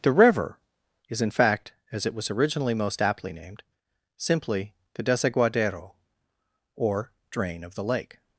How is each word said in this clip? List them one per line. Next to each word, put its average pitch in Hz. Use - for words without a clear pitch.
The 135
river 165
is 113
in 110
fact, 107
as 110
it 107
was 110
originally 135
most 107
aptly 101
named, 82
simply 107
the" 110
Desaguadero" 113
or 107
drain 87
of 90
the 98
Lake. 113